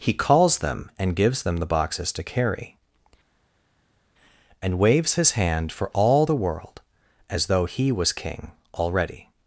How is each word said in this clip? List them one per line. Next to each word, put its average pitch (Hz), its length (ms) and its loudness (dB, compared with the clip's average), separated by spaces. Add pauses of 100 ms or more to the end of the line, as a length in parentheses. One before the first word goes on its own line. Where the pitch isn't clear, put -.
He 117 120 0
calls 160 440 4
them - 400 -6
and 92 180 0
gives 110 280 0
them 87 140 -2
the 82 160 -2
boxes 80 400 -2
to 87 100 -8
carry, - 520 -4 (1900)
and 92 160 0
waves 127 360 4
his 170 180 2
hand 80 400 0
for - 160 -4
all 123 360 4
the 156 120 2
world 85 480 -6 (480)
as 92 160 -2
though 92 180 2
he 131 260 -2
was 90 220 0
King - 400 -10 (220)
already. 85 580 -2 (140)